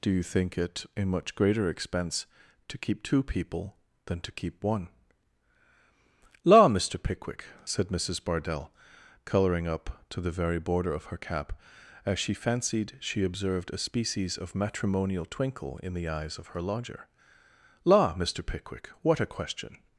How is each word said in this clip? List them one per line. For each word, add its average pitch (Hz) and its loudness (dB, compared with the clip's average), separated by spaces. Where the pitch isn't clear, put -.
'Do - 2
you 92 4
think 92 0
it - -4
a 101 0
much 92 -2
greater 104 4
expense 87 -4
to - -12
keep - -2
two 139 2
people, 90 -4
than 87 -4
to - -10
keep - -8
one?' 101 -2
'La, 196 12
Mister 101 2
Pickwick,' - -4
said 92 -2
Missus 87 -2
Bardell, 78 -4
colouring 90 4
up - -6
to - -6
the 87 -2
very 85 0
border 87 0
of 73 -4
her 87 -10
cap, - -6
as 98 0
she - -2
fancied 113 -2
she - -2
observed 92 -2
a - -6
species 104 -4
of - -10
matrimonial 95 0
twinkle 131 -6
in 90 -6
the 87 -4
eyes 78 -6
of - -16
her 87 -8
lodger; 107 -6
'La, 165 6
Mister 90 -2
Pickwick, - -8
what 156 4
a 113 2
question! - -10